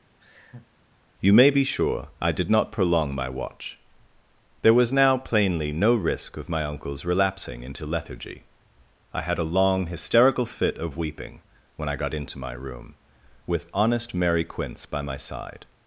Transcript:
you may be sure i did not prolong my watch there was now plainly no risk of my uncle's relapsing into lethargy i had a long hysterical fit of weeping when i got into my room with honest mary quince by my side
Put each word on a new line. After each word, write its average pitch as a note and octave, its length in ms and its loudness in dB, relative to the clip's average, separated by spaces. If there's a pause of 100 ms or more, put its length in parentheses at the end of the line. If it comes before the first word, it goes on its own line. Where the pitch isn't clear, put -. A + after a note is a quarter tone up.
(1200)
you G2 140 6
may C3 160 10
be C#3 140 2
sure C2+ 460 -2 (120)
i E2+ 100 2
did E2+ 160 -2
not G#2+ 240 2
prolong E2 440 2
my C2 120 -4
watch - 520 -8 (840)
there A2+ 120 8
was B2 200 4
now C3+ 240 4
plainly F#2 540 0
no G2+ 240 2
risk E2 420 -2
of D2+ 120 -10
my D#2+ 140 0
uncle's D2 420 -6
relapsing F2 580 -2
into C#2 240 -8
lethargy C2+ 560 -8 (680)
i F2+ 80 -4
had F2 180 -2
a E2 140 -2
long F#2+ 340 2
hysterical A#2+ 580 2
fit - 320 -2
of D#2 200 -4
weeping C#2 440 -6 (340)
when D2+ 140 -4
i C#2+ 60 -2
got C#2+ 180 -4
into D2 240 -6
my B1+ 160 -8
room B1 400 -10 (540)
with E2+ 260 -2
honest A2+ 400 0
mary E2+ 300 2
quince C2 420 -8
by D2+ 160 -6
my C#2 140 -6
side G#1 520 -8 (180)